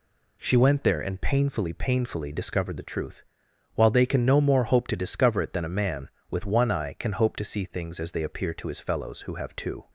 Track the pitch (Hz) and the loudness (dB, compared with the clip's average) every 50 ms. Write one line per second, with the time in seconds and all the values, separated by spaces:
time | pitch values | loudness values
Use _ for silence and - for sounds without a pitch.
0 | _ _ _ _ _ _ _ _ - - 131 120 127 139 143 143 - 107 87 76 | _ _ _ _ _ _ _ _ -2 2 4 4 4 4 4 2 2 0 0 2
1 | - - 95 - - - 135 135 143 139 - - 95 85 82 _ - - 127 123 | -2 -4 -4 2 2 4 4 4 2 0 0 -2 -2 -2 -2 _ 0 0 2 0
2 | - - - - 73 73 76 - - - - 98 92 95 82 73 82 - - 104 | 0 -2 -4 -6 -4 -4 -4 -4 -4 0 0 0 -2 0 -6 -8 -8 -6 -4 -4
3 | 78 - - - _ _ _ _ _ _ _ _ _ _ _ - 110 110 110 127 | -4 -4 -10 -16 _ _ _ _ _ _ _ _ _ _ _ 4 4 6 6 4
4 | 127 - - 127 120 127 135 147 143 139 139 131 120 - 131 123 - - - 90 | 2 4 2 2 4 4 4 4 4 4 4 2 2 4 2 2 2 0 -4 -4
5 | 92 - - - 127 123 107 101 82 - - 90 82 80 90 101 104 95 76 69 | -2 -4 0 2 2 2 2 0 -2 -2 -2 -4 -4 -2 -2 -2 -2 -2 -2 -4
6 | 69 - _ _ _ _ - 90 - 104 101 117 123 117 98 80 76 71 - _ | -8 -12 _ _ _ _ -4 -4 -2 2 2 2 2 2 0 -2 -2 -6 -8 _
7 | - 117 92 92 110 107 - - 98 - - 104 95 - - 90 82 85 85 - | -4 -4 0 2 0 0 0 -2 -6 -4 -2 -4 -4 -4 -6 -6 -6 -6 -6 -6
8 | 82 82 - 82 78 76 _ - 98 85 80 - - 82 71 - - - 85 76 | -6 -4 -2 -2 -4 -4 _ -4 -4 -4 -4 -4 -6 -6 -6 -6 -4 -4 -4 -4
9 | 65 58 60 - - - 80 - 67 - - - - - 67 60 - _ | -4 -8 -10 -10 -10 -8 -6 -6 -8 -8 -8 -6 -6 -6 -6 -6 -10 _